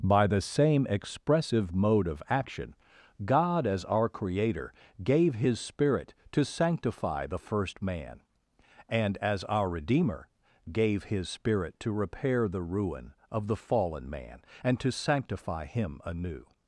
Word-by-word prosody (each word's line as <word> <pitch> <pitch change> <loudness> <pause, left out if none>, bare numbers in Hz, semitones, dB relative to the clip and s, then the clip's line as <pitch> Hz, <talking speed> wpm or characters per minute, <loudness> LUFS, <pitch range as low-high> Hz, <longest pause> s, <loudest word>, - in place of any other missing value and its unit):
By 100 +2 +7
the 100 -1 +3
same 145 - +4
expressive 110 - +1
mode 105 0 +4
of 80 -3 -5
action, - - -2 0.5
God 170 - +4
as 95 -2 -1
our 110 +4 +2
Creator 105 +3 -2 0.3
gave 150 - +5
His 120 0 +2
Spirit 145 -1 0 0.2
to 150 - +4
sanctify 160 - -1
the - - -4
first 105 0 -4
man, 85 -10 -6 0.7
and 110 -3 +1
as 100 -2 -1
our 105 -3 +1
Redeemer 85 -4 0 0.4
gave 105 -1 +1
His 95 -6 -3
Spirit 105 -8 -2
to 115 - -2
repair 115 +4 0
the 95 -2 -4
ruin 90 -8 -4 0.2
of 110 -2 -3
the 110 +1 0
fallen 85 - -1
man, 70 -3 -11 0.2
and 125 -2 +2
to 130 - +1
sanctify 100 - -2
him 90 -11 -4
anew. 85 0 -7
105 Hz, 140 wpm, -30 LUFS, 90-120 Hz, 0.7 s, By